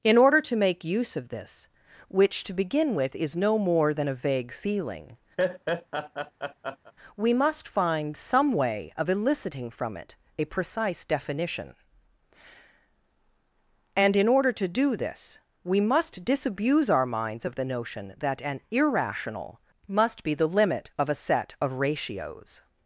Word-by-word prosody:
In 220 +1 +6
order 275 +5 +8
to 285 -6 -1
make 190 -5 +1
use 220 +9 -1
of 120 - -7
this, 115 -6 -4 0.4
which 195 +1 +4
to 195 - 0
begin 230 - 0
with 130 0 -2
is 160 0 -3
no 210 +4 +2
more 165 -6 +2
than 145 -1 -3
a 135 -2 -5
vague 130 -4 -1
feeling, 195 - -6 2.0
we 225 +3 +2
must 300 +5 +2
find 160 -6 -1
some 265 +4 +5
way 120 - -2
of 160 +2 -2
eliciting 190 - +1
from 115 -2 -7
it 85 - -13 0.2
a 155 - -1
precise 185 +3 0
definition; 145 - -4 2.2
and 200 +1 +5
in 200 +1 +4
order 260 +1 +5
to 205 -4 -1
do 265 +10 +1
this, - - -1 0.3
we 185 +3 +1
must 245 - +3
disabuse 270 +2 +2
our 130 - +4
minds 115 -1 -4
of 120 - -5
the 130 - -3
notion 115 -6 -7
that 135 -3 -3
an 140 -1 -5
irrational 290 +6 -1 0.3
must 220 +2 +1
be 155 -2 -1
the 160 +1 +1
limit 200 +1 +1
of 145 0 0
a 150 - +1
set - - +3
of 140 -3 -1
ratios. 140 +2 -3
180 Hz, 145 wpm, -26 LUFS, 140-225 Hz, 2.2 s, order